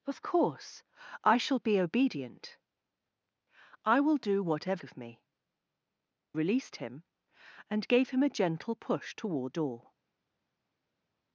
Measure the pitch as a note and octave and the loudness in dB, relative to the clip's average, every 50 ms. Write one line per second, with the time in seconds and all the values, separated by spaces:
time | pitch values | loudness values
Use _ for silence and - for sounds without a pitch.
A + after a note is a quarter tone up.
0 | _ - C#4 - - - - F4 C#4 E3+ C3+ - - - - - _ _ _ - | _ -6 -8 -6 -6 2 4 4 4 4 0 -4 -14 -18 -18 -20 _ _ _ -20
1 | - - - - - - A3+ B3 - - C#4 - _ A3+ G#3 F#3+ F3+ E3 - A#3+ | -18 -16 -16 0 4 4 4 4 2 0 -2 0 _ 2 2 4 2 2 2 2
2 | C4+ C4 - D3 C3 A#2+ G#2+ - - - - _ _ _ _ _ _ _ _ _ | 2 2 0 -4 -8 -8 -12 -16 -18 -20 -20 _ _ _ _ _ _ _ _ _
3 | _ _ _ _ _ _ _ _ _ _ _ - - - - _ _ G#3+ A#3 C4+ | _ _ _ _ _ _ _ _ _ _ _ -20 -20 -20 -20 _ _ 2 2 4
4 | C#4+ D#4 D#4 C#4 - G#3 G3 G3 F#3+ E3+ D#3 D3+ - F3 F#3+ F3+ - B2+ - - | 4 4 2 2 2 0 0 2 2 0 0 0 0 -4 -4 -4 -6 -14 -14 -12
5 | A#2+ A#2 A#2+ _ _ _ _ _ _ _ _ _ _ _ _ _ _ _ _ _ | -12 -14 -14 _ _ _ _ _ _ _ _ _ _ _ _ _ _ _ _ _
6 | _ _ _ _ _ _ - D#3 D#3 F3 A3+ C4 - - - - C#3 A#2 A#2 D3 | _ _ _ _ _ _ -2 0 0 2 2 0 -2 -4 -12 -10 -10 -10 -10 -12
7 | - _ _ _ _ _ _ _ - - - - - _ G#3 G#3+ G3+ - B3 B3 | -16 _ _ _ _ _ _ _ -20 -20 -20 -20 -8 _ -4 -4 0 2 2 2
8 | C4 - C4 B3+ C#4+ C#4+ - - G3 E3+ E3 D#3+ - - A3+ _ - - F#3+ D3 | 2 2 2 0 0 2 2 0 0 0 0 -2 -4 -8 -8 _ -2 -2 -2 -2
9 | - - - - - G#3 E3+ C3+ B2+ C3 - E3+ D#3 C#3 A#2+ A#2 - _ _ _ | -2 -10 -12 -8 -6 -4 -2 -2 -4 -4 -4 -4 -4 -4 -4 -8 -14 _ _ _
10 | _ _ _ _ _ _ _ _ _ _ _ _ _ _ _ _ _ _ _ _ | _ _ _ _ _ _ _ _ _ _ _ _ _ _ _ _ _ _ _ _
11 | _ _ _ _ _ _ | _ _ _ _ _ _